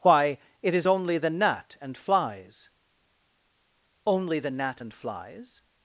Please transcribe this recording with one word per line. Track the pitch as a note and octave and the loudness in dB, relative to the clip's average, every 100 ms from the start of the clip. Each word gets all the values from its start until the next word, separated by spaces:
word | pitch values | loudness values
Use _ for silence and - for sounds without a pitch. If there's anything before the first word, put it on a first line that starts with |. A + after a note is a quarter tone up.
Why, | F#3 D3+ D3 C#3 _ _ | 8 6 4 -2 _ _
it | F#3+ | 0
is | F3 F3+ | 2 2
only | F#3+ F3+ E3+ | 2 2 0
the | D#3+ | 0
gnat | E3 G#3 G#2+ - - | 2 0 0 -10 -14
and | C3+ C3 | -14 -10
flies. | - G3 C3+ G2 F#2 - - _ _ _ _ _ _ _ _ _ _ _ _ _ - | 0 0 0 -8 -12 -12 -12 _ _ _ _ _ _ _ _ _ _ _ _ _ 0
Only | F#3+ F3+ D#3 | 0 0 -2
the | C#3 | -2
gnat | C3 C3+ B2 | -4 -4 -6
and | A#2 | -12
flies? | - A#2+ F#2+ F#2 F3 B3 - _ _ | -10 -10 -8 -12 -16 -14 -16 _ _